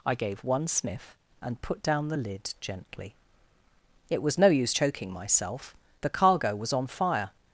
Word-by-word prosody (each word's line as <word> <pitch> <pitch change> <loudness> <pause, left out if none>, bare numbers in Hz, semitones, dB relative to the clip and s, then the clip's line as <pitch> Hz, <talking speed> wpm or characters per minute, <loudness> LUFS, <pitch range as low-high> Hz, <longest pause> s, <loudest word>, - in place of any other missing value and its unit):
I 130 - +1
gave 100 -4 -5
one 130 +5 0
sniff, 160 - -2 0.3
and 120 -2 -7
put - - -6
down 150 -1 0
the 155 - -3
lid 105 -8 -6
gently. 95 -2 -11 1.0
It - - 0
was 150 +1 0
no 200 +2 +9
use 130 -8 +3
choking 140 -10 0
myself. 95 +2 +1 0.3
The - - -1
cargo 185 - +4
was 115 +5 -4
on 130 0 0
fire. 165 - -1
130 Hz, 165 wpm, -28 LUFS, 105-150 Hz, 1.0 s, no